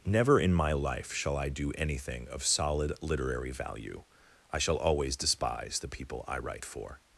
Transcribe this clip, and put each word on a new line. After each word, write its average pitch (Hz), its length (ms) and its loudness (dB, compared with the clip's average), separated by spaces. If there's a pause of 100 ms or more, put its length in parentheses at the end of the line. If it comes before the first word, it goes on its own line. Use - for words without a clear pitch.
Never 117 340 6
in 87 120 6
my 78 220 4
life 71 400 -2
shall 71 240 0
I 69 120 0
do 71 240 -2
anything 64 560 -4
of 67 140 -8
solid 73 480 2 (100)
literary 65 500 -2
value; 50 540 -10 (460)
I 76 60 -4
shall 76 200 2
always 73 380 2
despise 58 640 -2
the - 100 -6
people 64 380 -8
I 67 120 -4
write 62 280 -8
for. - 360 -10 (160)